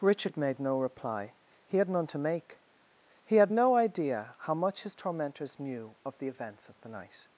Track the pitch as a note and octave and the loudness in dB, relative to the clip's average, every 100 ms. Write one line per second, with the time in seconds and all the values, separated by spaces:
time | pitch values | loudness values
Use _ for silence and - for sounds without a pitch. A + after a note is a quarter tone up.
0 | G3 G3+ - D#3 C#3+ C3 C3+ C3+ C3 - | 4 2 0 0 -2 0 -2 0 -2 -4
1 | B2 G#2+ G#2 _ _ _ _ F#3+ F#3+ F3+ | -6 -4 -6 _ _ _ _ 0 2 0
2 | D#3 D3 D3 E3 - - _ _ _ _ | -2 -2 -2 -2 -6 -20 _ _ _ _
3 | _ _ - G#3+ G3 A3 B3+ A#3+ A3+ F#3 | _ _ 2 6 6 6 6 6 4 0
4 | D3 A2+ A2+ - - D#3+ F#3 - G#3 - | 0 -2 -6 -10 -4 0 0 -2 -10 -6
5 | F#3+ E3 D3 C#3 C#3+ - C#3 B2 A2 A2 | -6 -4 -6 -6 -12 -8 -8 -8 -10 -12
6 | C3+ - C3+ C3 A2+ G#2 - - A#2 G#2+ | -12 -8 -8 -8 -12 -12 -20 -18 -14 -14
7 | F2+ - - | -14 -20 -20